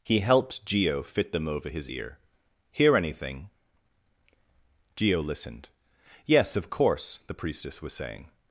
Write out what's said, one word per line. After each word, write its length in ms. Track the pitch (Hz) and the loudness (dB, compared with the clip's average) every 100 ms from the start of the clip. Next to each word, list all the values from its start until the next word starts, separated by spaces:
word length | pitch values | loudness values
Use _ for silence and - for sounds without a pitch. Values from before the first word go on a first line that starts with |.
He 160 | - 110 | 2 2
helped 460 | 104 131 127 - | 6 4 4 -12
Geo 380 | - 101 87 71 | -2 2 2 0
fit 280 | 69 - - | -2 -4 -2
them 160 | 82 78 | -2 -4
over 220 | 73 71 | -4 -6
his 220 | 78 65 | -10 -8
ear. 320 | 64 50 - _ _ _ _ _ | -10 -10 -16 _ _ _ _ _
"Hear 240 | - 151 | 4 4
anything?" 540 | 120 82 71 67 67 95 _ _ _ _ _ _ _ _ _ _ _ _ _ _ | 6 0 -6 -10 -10 -16 _ _ _ _ _ _ _ _ _ _ _ _ _ _
Geo 260 | - 107 87 | -2 0 2
listened. 480 | 76 71 - 57 - _ _ _ _ - | -2 -6 -8 -14 -20 _ _ _ _ -18
"Yes, 300 | - 151 113 | 2 4 4
of 140 | 101 - | -2 -4
course," 500 | - 127 73 - - - | 2 2 2 -6 -12 -12
the 60 | |
Priestess 480 | - 82 73 71 - | -8 -6 -6 -10 -10
was 120 | 76 | -8
saying. 360 | - 64 53 78 _ _ | -8 -8 -12 -20 _ _